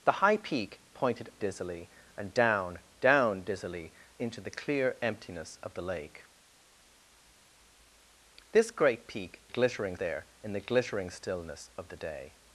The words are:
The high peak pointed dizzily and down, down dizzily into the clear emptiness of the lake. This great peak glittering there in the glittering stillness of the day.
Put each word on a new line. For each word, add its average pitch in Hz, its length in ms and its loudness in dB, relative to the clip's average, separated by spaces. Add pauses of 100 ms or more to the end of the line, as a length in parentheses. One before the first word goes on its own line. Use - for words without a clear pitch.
The - 100 6
high 208 240 4
peak 120 440 -4 (120)
pointed 120 460 -2
dizzily 90 500 -4 (280)
and 98 180 -8
down, 101 440 4 (220)
down 123 420 6
dizzily 90 480 -6 (280)
into 117 220 -6
the 98 100 -8
clear 135 500 -2
emptiness 101 640 -6
of 92 120 -10
the 92 60 -6
lake. 87 440 -8 (2250)
This 220 200 6
great 131 380 2
peak - 400 -8
glittering 113 500 0
there 82 300 -4 (160)
in 104 100 -8
the 101 80 -2
glittering 117 480 0
stillness 85 680 -8
of 90 120 -12
the - 80 -14
day. 73 360 -10 (220)